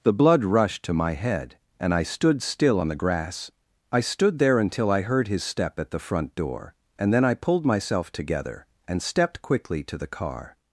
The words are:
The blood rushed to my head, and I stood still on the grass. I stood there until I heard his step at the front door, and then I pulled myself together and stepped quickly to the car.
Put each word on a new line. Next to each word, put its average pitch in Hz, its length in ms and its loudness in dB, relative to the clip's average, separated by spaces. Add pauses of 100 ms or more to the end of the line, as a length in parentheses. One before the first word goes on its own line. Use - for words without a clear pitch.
The 110 100 4
blood 143 300 6
rushed 101 400 2
to 87 120 -2
my 82 160 2
head, 80 460 -4 (220)
and 90 140 0
I 85 80 2
stood 143 400 0
still 127 380 0
on 85 100 0
the 78 140 -4
grass. 87 500 -4 (400)
I 123 80 0
stood 175 400 0
there 135 200 6
until 107 300 2
I 98 120 2
heard 120 260 0
his 101 160 -2
step - 340 -4
at 80 140 -6
the 82 80 -4
front - 380 -4
door, 67 380 -6 (220)
and 101 160 2
then 127 120 4
I 123 100 2
pulled 170 320 0
myself 104 460 0
together 71 540 -6 (200)
and 90 160 -2
stepped - 400 0
quickly 90 400 -2
to - 140 -10
the 78 100 -8
car. 65 500 -8 (160)